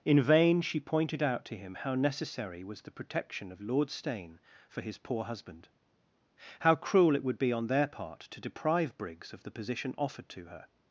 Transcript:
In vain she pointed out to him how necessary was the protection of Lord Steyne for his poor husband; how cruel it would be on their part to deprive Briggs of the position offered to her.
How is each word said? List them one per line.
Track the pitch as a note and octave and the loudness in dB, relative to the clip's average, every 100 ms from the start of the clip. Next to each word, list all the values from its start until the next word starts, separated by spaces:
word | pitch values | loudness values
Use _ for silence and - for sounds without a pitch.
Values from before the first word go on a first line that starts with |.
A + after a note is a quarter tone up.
In | - D3 | 6 6
vain | B2 D#3 E3+ F3 | 8 8 8 4
she | E3+ D3+ | 2 -4
pointed | - D#3 D#3+ D3 | 0 0 0 -2
out | C#3+ B2 | -2 -2
to | - G#2 | -6 -10
him | F#2+ | -10
how | F#2+ C#3 | -8 -4
necessary | C3 C#3+ C#3 D3+ - G2+ F2 | 0 0 0 -8 -6 -8 -8
was | F#2+ G#2+ | -10 -12
the | - | -14
protection | - A#2 D#3 - - G2 | -14 -6 -6 -6 -12 -12
of | F#2 | -10
Lord | G#2 C3 D3 | -2 0 0
Steyne | - D#3 A2 E2+ E2 _ - _ | -4 -6 -6 -10 -18 _ -20 _
for | - | -8
his | G2 G2+ | -8 -10
poor | - A#2 | -6 -4
husband; | A2 A2+ - E2 - _ _ _ _ _ _ _ - - | -4 -8 -10 -18 -20 _ _ _ _ _ _ _ -20 0
how | E3 | 2
cruel | D#3+ - F#3+ E3+ | 2 4 6 6
it | C#3+ | 4
would | C3 A#2 | 0 0
be | B2+ | 0
on | A#2 A2+ | 0 2
their | C3+ D3 | 2 0
part | - E2+ D#2+ | -4 -10 -10
to | - - | -16 -12
deprive | B2 - D#3 E3+ D3+ - | -12 -4 0 0 0 -4
Briggs | F#2+ E2 - | -10 -8 -14
of | A2+ | -14
the | G#2 | -12
position | A#2+ G#2 A#2+ C3 - | -10 -6 -4 -6 -4
offered | C#3 - - | -4 -6 -16
to | - | -16
her. | F2 F2 - _ _ | -14 -16 -16 _ _